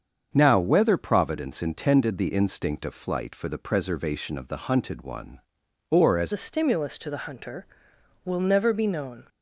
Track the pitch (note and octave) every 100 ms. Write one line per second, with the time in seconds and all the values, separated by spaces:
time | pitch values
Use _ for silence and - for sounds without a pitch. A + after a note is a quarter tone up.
0 | _ _ _ C3+ D3 G#2+ F2+ D#3+ A3 F#3+
1 | - G#2 D2+ D2+ C2+ - E2+ E2 C#3 C#3
2 | A#2 F#2+ F2+ G2 G2 - E2 D2 D2 -
3 | - C#2+ A1+ - D#2+ C#2+ - G2+ F2 D#2+
4 | D#2+ D2 - C#2+ B1+ - - C3 - D#2
5 | C2+ A1 G#1+ B1 _ _ _ _ _ E3+
6 | D3+ F2 F2 G#3 - D#4 D#4+ F3+ C#3+ -
7 | D3+ C#3+ - C3 - B2+ - _ _ _
8 | _ _ F#3 F3+ F#3 G3 A3+ G#3+ G#3+ E3+
9 | C3+ A#2+ - _